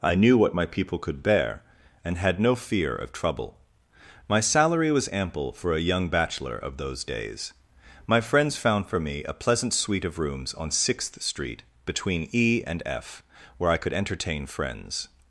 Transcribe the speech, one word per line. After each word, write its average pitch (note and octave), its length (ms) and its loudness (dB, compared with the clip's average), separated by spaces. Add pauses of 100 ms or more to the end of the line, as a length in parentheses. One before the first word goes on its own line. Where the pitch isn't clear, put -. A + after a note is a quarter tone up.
I F2 120 4
knew A2+ 200 8
what G#2 200 6
my F2 100 2
people F2+ 320 -4
could D2 240 -6
bear, D2+ 400 2 (420)
and F2 140 -2
had F2+ 220 0
no A#2+ 160 4
fear E2 400 -2
of - 160 -8
trouble. - 460 -4 (680)
My G#2 120 4
salary D#3 520 4
was C#3+ 200 2
ample E2 400 -2
for E2+ 240 0
a E2 120 0
young F2+ 220 2
bachelor D#2 460 0
of C2+ 220 -8
those C2+ 260 -6
days. A1 500 -8 (540)
My A2+ 120 4
friends C#3+ 360 2
found G#2 320 2
for F#2 120 -2
me D2 260 -4
a D#2 80 -6
pleasant A#2+ 400 0
suite G2 320 0
of E2 120 -4
rooms C#2 380 -4
on D#2+ 160 -6
Sixth - 500 -2
Street, B1 420 -6 (220)
between F2 460 -2
E A#2 340 2
and E2+ 200 -4
F, - 380 -8 (340)
where F2 140 2
I E2 60 4
could - 160 -2
entertain E2 540 -4
friends. A1+ 600 -8 (220)